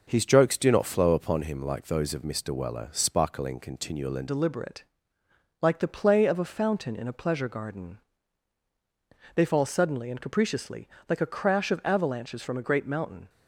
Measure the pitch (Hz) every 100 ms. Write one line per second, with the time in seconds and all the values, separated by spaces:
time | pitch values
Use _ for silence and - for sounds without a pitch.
0 | - 120 - 135 127 - 131 117 - -
1 | 87 80 - 80 76 69 69 69 - 80
2 | 73 71 73 71 - 67 62 58 62 -
3 | - - 76 - 67 64 - 64 - 76
4 | 67 65 67 139 160 - - - _ _
5 | _ _ _ _ _ _ 160 165 170 -
6 | 208 208 214 170 175 - 220 208 127 107
7 | 117 151 170 160 127 113 110 101 87 92
8 | _ _ _ _ _ _ _ _ _ _
9 | _ _ - - 170 156 139 - 175 135
10 | 120 123 135 - 220 139 - - - -
11 | - 170 160 - 202 196 196 175 - 196
12 | 160 123 120 120 - 127 120 143 - 147
13 | 156 92 95 _